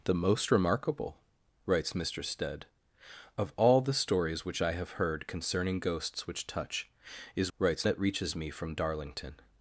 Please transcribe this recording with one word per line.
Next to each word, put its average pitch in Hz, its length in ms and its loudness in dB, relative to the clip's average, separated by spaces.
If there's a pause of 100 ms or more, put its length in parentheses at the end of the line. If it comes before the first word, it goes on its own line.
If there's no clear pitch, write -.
"The 92 100 4
most 92 360 4
remarkable," 95 680 2 (460)
writes 87 280 2
Mister 80 300 -4
Stead, - 440 -6 (720)
"of 104 200 -2
all 127 240 8
the 131 100 0
stories 82 540 0
which 87 160 -2
I 85 100 4
have 87 200 -4
heard 80 360 -2
concerning 90 520 -2
ghosts - 460 -4
which - 220 -8
touch - 420 -6 (460)
is 90 220 0
writes 87 280 2
that 104 160 0
reaches 98 340 0
me 80 160 -4
from 80 240 -6
Darlington. 76 600 -4 (260)